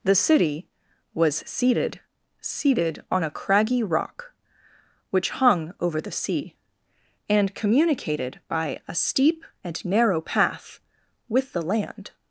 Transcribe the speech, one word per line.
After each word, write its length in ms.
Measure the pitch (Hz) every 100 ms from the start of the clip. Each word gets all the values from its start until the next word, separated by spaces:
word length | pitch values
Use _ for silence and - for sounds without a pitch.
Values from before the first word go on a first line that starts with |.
The 120 | 190
city 520 | 190 - 311 160 147 - _ _ _ _
was 300 | - 160 -
seated 540 | - - 254 190 - - _ _ _ _
seated 600 | - - 285 233 165 151 _
on 120 | 185
a 60 | 156
craggy 540 | - - 202 220 247
rock, 500 | 202 156 - - - _ _ _ _ _ _ _ _
which 180 | 190 -
hung 460 | - 262 175 160 -
over 220 | 175 156
the 100 | -
sea, 440 | - - 165 - _ _ _ _ _ _ _ -
and 240 | 208 196
communicated 880 | - 202 247 339 294 - 151 127 - _
by 320 | 165 160 117 -
a 80 |
steep 500 | 170 - - 277 320 - _
and 220 | 175 160
narrow 360 | 170 202 233 165
path 580 | 160 220 180 156 - - _ _ _ _ _
with 240 | 233 262
the 80 | 175
land. 500 | 160 220 - - 196 _ _